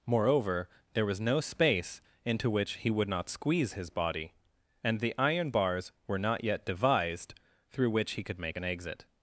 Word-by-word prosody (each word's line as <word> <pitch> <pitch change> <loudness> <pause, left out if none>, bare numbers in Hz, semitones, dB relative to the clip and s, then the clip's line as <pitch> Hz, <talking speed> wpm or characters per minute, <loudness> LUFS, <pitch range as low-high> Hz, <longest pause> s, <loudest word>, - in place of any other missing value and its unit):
Moreover, 110 -7 +3 0.2
there 110 - +2
was 100 0 -2
no 125 +7 +3
space 145 - +2 0.2
into 120 +1 +1
which 100 -3 0
he 105 +5 -1
would 105 -2 +1
not 90 -2 -3
squeeze 150 - 0
his 90 -4 -8
body, 80 -1 -3 0.5
and 115 -2 +1
the 115 0 -1
iron 150 +4 +3
bars 90 -3 +1 0.2
were 100 -1 -1
not 115 +4 0
yet 105 -2 -1
devised 95 -4 +1 0.4
through 130 -2 +1
which 110 -1 +1
he 105 - -5
could 95 -2 -7
make 80 0 -4
an 90 - -5
exit. 90 -1 -5
105 Hz, 180 wpm, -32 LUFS, 90-120 Hz, 0.5 s, Moreover